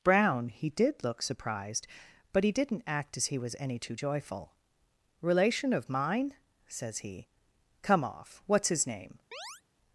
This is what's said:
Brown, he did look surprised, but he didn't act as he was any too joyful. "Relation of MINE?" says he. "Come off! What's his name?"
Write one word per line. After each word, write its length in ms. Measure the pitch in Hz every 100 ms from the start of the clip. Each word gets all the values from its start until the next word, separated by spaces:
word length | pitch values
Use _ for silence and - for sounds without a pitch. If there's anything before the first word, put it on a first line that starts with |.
Brown, 460 | 185 196 214 127 120
he 200 | - 156
did 340 | - 254 285
look 180 | 120 117
surprised, 640 | - 135 120 104 101 110 - - - _ _
but 100 | 190
he 80 | 208
didn't 320 | 208 - 226 -
act 300 | 147 139 -
as 100 | -
he 100 | 135
was 180 | 120 -
any 180 | 139 120
too 220 | -
joyful. 580 | 113 143 147 - 95 78 _ _ _ _ _ _ _
"Relation 500 | 165 180 208 - 269
of 160 | 190 -
MINE?" 460 | 131 143 214 277 - _ _ _
says 320 | - 117 107
he. 300 | 107 92 - _ _ _ _ _
"Come 240 | - 190
off! 380 | 123 - - -
What's 240 | - 202 -
his 160 | 160
name?" 320 | - 104 92 - _ 523 807 - _ _ _